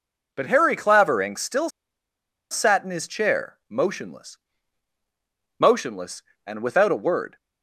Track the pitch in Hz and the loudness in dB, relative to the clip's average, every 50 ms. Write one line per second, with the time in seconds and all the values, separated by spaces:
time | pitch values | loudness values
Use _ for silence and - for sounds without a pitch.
0 | _ _ _ _ _ _ _ - 135 147 226 285 339 311 240 - - 208 214 214 | _ _ _ _ _ _ _ -10 -4 0 2 2 4 2 0 0 4 6 6 6
1 | 196 165 131 101 95 101 101 - - - - 262 330 311 - _ _ _ _ _ | 6 6 4 0 0 -2 -4 -8 -10 -4 -4 -4 -4 -4 -6 _ _ _ _ _
2 | _ _ _ _ _ _ _ _ _ _ - - - 220 202 180 - 185 180 165 | _ _ _ _ _ _ _ _ _ _ -8 0 2 2 2 2 0 -6 -8 -8
3 | - - - - 214 196 127 76 - - _ _ _ _ 104 120 156 196 180 - | -8 -10 -6 -2 0 0 0 -2 -4 -8 _ _ _ _ -2 -2 -2 -2 -2 -8
4 | 123 90 69 - _ - - _ _ _ _ _ _ _ _ _ _ _ _ _ | -12 -14 -16 -18 _ -20 -20 _ _ _ _ _ _ _ _ _ _ _ _ _
5 | _ _ _ _ _ _ _ _ _ _ _ _ 151 196 247 226 - 127 107 92 | _ _ _ _ _ _ _ _ _ _ _ _ 4 4 4 2 -2 -10 -10 -10
6 | 90 87 - - _ _ _ _ _ 101 107 107 110 123 - 180 202 208 156 107 | -12 -12 -14 -18 _ _ _ _ _ -12 -10 -6 -6 0 2 2 2 2 0 -2
7 | 101 160 180 123 - - - _ _ _ _ _ | -2 -2 -2 -2 -6 -10 -16 _ _ _ _ _